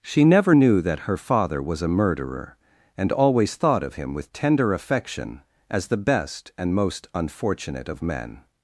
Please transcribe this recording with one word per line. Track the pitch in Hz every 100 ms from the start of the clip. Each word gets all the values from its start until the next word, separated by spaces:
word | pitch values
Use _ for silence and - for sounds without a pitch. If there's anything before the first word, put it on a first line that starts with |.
She | - 151
never | 151 190 190
knew | 151 131 98
that | 85 76 -
her | 92
father | - 123 90 73
was | 69 78
a | 82
murderer, | 90 104 73 65 65 - _ _ _ _ -
and | 95
always | - 139 123 104
thought | - 160 117
of | 69
him | - 67
with | 71 -
tender | - 147 147 117
affection | 90 - 131 - - 57 65 _ _ _
as | 104 -
the | 113
best | 101 123 73 - - -
and | 90
most | 95 98 - -
unfortunate | 87 80 - 110 92 - 67 65
of | 69
men. | 82 69 58 57 _ _